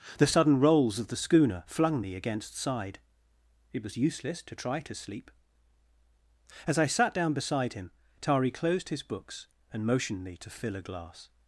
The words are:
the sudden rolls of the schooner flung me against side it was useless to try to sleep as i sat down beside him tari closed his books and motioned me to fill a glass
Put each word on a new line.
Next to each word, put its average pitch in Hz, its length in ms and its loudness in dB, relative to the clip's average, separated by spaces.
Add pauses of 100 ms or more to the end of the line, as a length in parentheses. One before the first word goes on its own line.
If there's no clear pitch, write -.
(180)
the 143 100 8
sudden 151 320 6
rolls 135 400 6
of 110 80 -4
the - 80 -6
schooner 123 520 4
flung 160 340 0
me 95 160 -6
against 107 420 -6
side 107 420 -6 (760)
it 117 100 -4
was 107 140 -10
useless 151 460 -2
to - 120 -14
try 135 260 -4
to - 140 -12
sleep - 360 -12 (1400)
as 160 120 0
i 165 80 4
sat - 260 0
down 165 200 0
beside 131 400 -2
him 92 180 -10 (300)
tari 131 300 2
closed 170 380 -2
his 143 140 -6
books - 440 -10 (260)
and 110 120 -6
motioned 113 380 -2
me 90 140 -12
to - 120 -16
fill 104 260 -8
a 95 60 -8
glass 85 480 -12 (180)